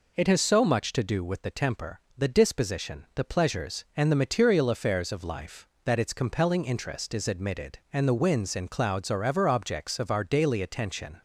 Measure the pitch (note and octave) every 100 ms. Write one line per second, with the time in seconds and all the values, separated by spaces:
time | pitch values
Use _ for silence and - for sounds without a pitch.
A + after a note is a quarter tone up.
0 | _ - F3 F#3 - G#3 A#3 A#2 - -
1 | G2 G2+ F2 G2 G2 - C#3 A2 D#2+ F2+
2 | _ - C#3 D#3 A3 - G2+ F2+ - C#2+
3 | - - C3+ - D#3+ F#2 D2 - - -
4 | D3+ C#3+ C3+ - A#3 F#3 B2 A2 A2+ F#2
5 | F2 G2 E2+ D2 D#2+ - - _ - A#2+
6 | A2 - B2 - E3+ F3+ C3 A#2+ - -
7 | - A2 A2 F2 G2 F2+ C#2+ - _ C#3+
8 | C#3 A#2 F3+ C3 F#2+ - F#2 - A2+ G2
9 | - G2+ A2+ D#3+ F#3+ B2 - E2 - -
10 | G#2+ G#2+ G#2 C#3 D#3 A2+ F#2 - G#2 -
11 | - F#2